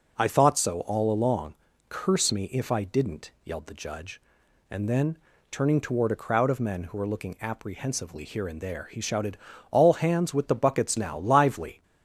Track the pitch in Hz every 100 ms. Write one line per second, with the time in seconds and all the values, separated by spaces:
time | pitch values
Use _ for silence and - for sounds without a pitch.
0 | _ - 113 - 143 139 - 87 - 107
1 | 110 107 120 113 78 - _ _ _ -
2 | - 190 - 104 95 131 - 117 98 135
3 | 131 76 - _ - 78 76 76 76 78
4 | 87 - _ _ _ _ _ 95 104 123
5 | 151 160 _ _ _ - 139 151 - 120
6 | 113 107 - 113 131 127 113 92 82 104
7 | 101 104 95 - 110 110 107 90 135 131
8 | 87 78 73 113 92 80 95 87 - 113
9 | - 110 107 95 - - - 123 165 156
10 | 160 170 175 139 139 147 135 - 120 113
11 | 90 80 98 135 143 85 78 - _ _